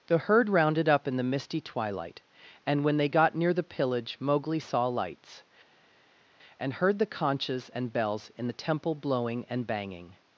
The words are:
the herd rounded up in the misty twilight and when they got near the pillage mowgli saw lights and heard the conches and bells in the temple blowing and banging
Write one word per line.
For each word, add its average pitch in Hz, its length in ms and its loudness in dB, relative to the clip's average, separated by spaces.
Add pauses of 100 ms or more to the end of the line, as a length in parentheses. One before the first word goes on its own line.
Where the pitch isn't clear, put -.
the 170 100 4
herd 214 320 4
rounded 156 400 4
up 143 180 4
in 127 100 -2
the 127 120 0
misty 139 320 -4
twilight 98 600 -6 (420)
and 143 180 0
when 147 140 2
they 147 120 2
got 160 260 4
near 170 180 2
the 175 80 2
pillage 127 580 -2
mowgli 147 400 0
saw 127 300 -2
lights 101 560 -6 (1160)
and 135 140 -4
heard 196 240 0
the 208 80 0
conches 139 640 -4
and 123 240 -6
bells 107 420 -2
in 123 120 -6
the 120 80 -4
temple 160 420 -4
blowing 123 520 -4
and 120 200 -4
banging 98 480 -8 (220)